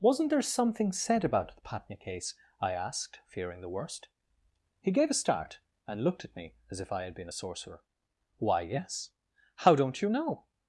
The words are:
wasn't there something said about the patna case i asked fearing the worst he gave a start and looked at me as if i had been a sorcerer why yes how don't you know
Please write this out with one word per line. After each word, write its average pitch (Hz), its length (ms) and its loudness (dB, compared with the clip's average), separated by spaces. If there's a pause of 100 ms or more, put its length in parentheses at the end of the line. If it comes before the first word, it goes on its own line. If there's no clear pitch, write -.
wasn't 269 300 6
there 294 100 4
something 220 500 2
said 226 320 0
about 117 320 0
the - 60 -20
patna - 340 -10
case 92 380 -8 (260)
i 95 120 0
asked - 560 -6
fearing 90 340 -6
the 90 80 -10
worst - 400 -8 (720)
he - 100 0
gave 285 220 2
a - 20 0
start - 460 -2 (260)
and 107 180 -6
looked 180 220 0
at - 100 -16
me 85 200 -14 (160)
as 95 80 -8
if 95 120 -8
i 92 120 -4
had 92 100 -8
been 85 160 -12
a 85 40 -12
sorcerer - 500 -10 (560)
why 92 240 2
yes 117 480 -6 (460)
how 170 200 8
don't 131 240 2
you 202 80 0
know 277 380 -2 (220)